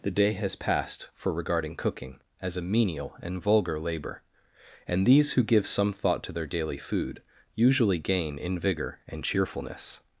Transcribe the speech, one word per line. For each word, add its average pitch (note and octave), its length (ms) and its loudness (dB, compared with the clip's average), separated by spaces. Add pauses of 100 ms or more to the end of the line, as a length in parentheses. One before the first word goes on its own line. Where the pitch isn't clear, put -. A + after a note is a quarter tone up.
The G2+ 80 0
day G2+ 220 2
has F#2+ 220 -2
passed - 600 -2
for - 160 -2
regarding D#2+ 440 -2
cooking - 440 -6 (220)
as F2+ 160 -4
a F2+ 40 -4
menial F2 600 0
and F2+ 200 -6
vulgar F#2 380 2
labor; D#2+ 440 -6 (640)
and F#2 180 0
these C#3+ 280 6
who B2 100 4
give G#2+ 220 4
some G2+ 280 2
thought F2+ 300 -2
to - 80 -8
their D#2+ 160 -4
daily D#2 300 -2
food D2 440 -4 (340)
usually A#2 440 4
gain D#2+ 380 -2
in F2 220 -4
vigor D2 480 -2
and D#2+ 160 -8
cheerfulness. - 760 -4 (180)